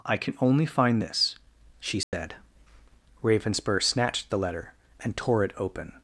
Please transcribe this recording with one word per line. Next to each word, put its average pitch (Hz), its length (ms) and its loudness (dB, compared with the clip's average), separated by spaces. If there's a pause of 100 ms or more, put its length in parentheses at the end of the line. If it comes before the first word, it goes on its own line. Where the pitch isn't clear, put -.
"I 110 120 0
can - 220 -6
only 135 260 4
find 123 340 2
this," - 380 -2 (420)
she - 220 -4
said. - 360 -6 (840)
Ravenspur 107 600 2
snatched - 480 0
the 107 80 0
letter, 87 340 -4 (320)
and 110 100 -4
tore 113 300 2
it 95 140 -2
open. 92 340 -6 (120)